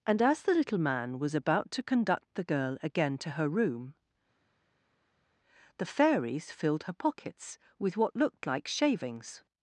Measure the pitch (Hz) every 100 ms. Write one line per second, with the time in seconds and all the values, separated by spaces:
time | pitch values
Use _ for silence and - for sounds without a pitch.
0 | - 208 240 302 - 349 277 196 151 127
1 | 120 127 147 151 156 170 - - - 254
2 | 202 180 _ - 180 147 131 135 151 -
3 | 147 139 160 143 151 185 214 120 127 -
4 | _ _ _ _ _ _ _ _ _ _
5 | _ _ _ _ _ _ - - 180 -
6 | 302 285 117 139 - - 156 151 - 180
7 | 311 - - - - - _ _ 196 202
8 | 226 240 - _ - 131 - - 294 233
9 | 127 117 - - _ _